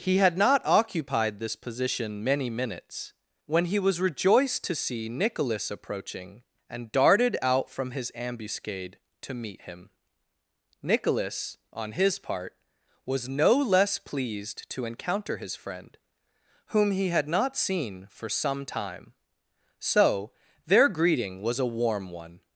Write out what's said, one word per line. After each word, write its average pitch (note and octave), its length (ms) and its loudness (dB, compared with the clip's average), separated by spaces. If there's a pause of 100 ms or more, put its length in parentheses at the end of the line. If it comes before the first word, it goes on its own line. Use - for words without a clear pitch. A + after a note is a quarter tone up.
He F#3 160 2
had F#3+ 180 6
not A3+ 300 4
occupied C#3 720 2
this A2 180 -4
position A#2 680 -4
many C3 260 0
minutes, A2+ 640 -8 (320)
when E3 200 2
he F3+ 120 -2
was F#3 240 2
rejoiced F#3+ 640 2
to - 100 -4
see A2+ 360 -4
Nicholas C3 600 -2
approaching, G2 720 -10 (260)
and A#2+ 240 -10
darted F#3+ 520 4
out C3 260 2
from B2+ 220 -6
his B2 240 -6
ambuscade A2 840 -6 (240)
to C3+ 140 -8
meet A2+ 260 -8
him. F2+ 300 -14 (920)
Nicholas, C#3 760 -2 (140)
on A2 200 -8
his F3+ 260 0
part, F#2 400 -6 (480)
was B2+ 240 -2
no D3+ 260 4
less G3+ 440 2
pleased A2 720 -6
to B2 140 -4
encounter B2+ 520 -4
his G2 180 -8
friend, F#2 440 -12 (720)
whom G#3 200 4
he F#3+ 200 0
had E3 180 2
not G#3 280 0
seen G#2 540 -4
for - 180 -10
some C#3 380 -2
time; G2+ 480 -8 (640)
so, A2 540 2 (340)
their A#3 240 6
greeting B2+ 540 0
was A#2 160 0
a B2 140 0
warm A2 360 0
one. E2+ 300 -10 (160)